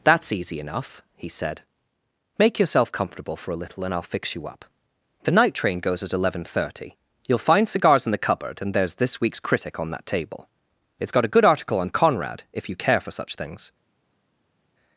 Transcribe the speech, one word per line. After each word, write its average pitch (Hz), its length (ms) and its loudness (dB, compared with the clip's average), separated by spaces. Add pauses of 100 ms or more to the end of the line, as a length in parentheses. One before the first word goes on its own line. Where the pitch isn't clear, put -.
"That's 165 280 4
easy 87 280 -4
enough," 76 440 -8 (120)
he 85 140 -12
said. - 320 -4 (760)
"Make 220 180 4
yourself 147 340 2
comfortable - 440 -6
for - 160 -8
a 85 40 -2
little 85 300 -8
and 92 80 -2
I'll 87 80 -2
fix - 320 -6
you 76 140 -8
up. - 180 -14 (580)
The - 80 2
night 208 220 4
train 90 260 -2
goes 90 220 -2
at 95 120 -4
eleven 92 300 0
thirty... - 520 -6 (320)
You'll 127 240 2
find 208 180 4
cigars 160 380 4
in 113 40 0
the - 160 -2
cupboard - 360 -2
and 98 100 -4
there's 95 220 0
this - 260 -2
week's - 180 0
Critic - 400 -2
on 80 120 -4
that - 160 -10
table. - 420 -6 (500)
It's - 120 -6
got 123 120 4
a 110 100 -4
good 220 120 6
article 147 340 2
on 90 120 -2
Conrad, 90 600 0
if - 160 -8
you 95 80 -6
care 113 240 2
for - 120 -8
such - 240 -8
things." - 360 -10 (1300)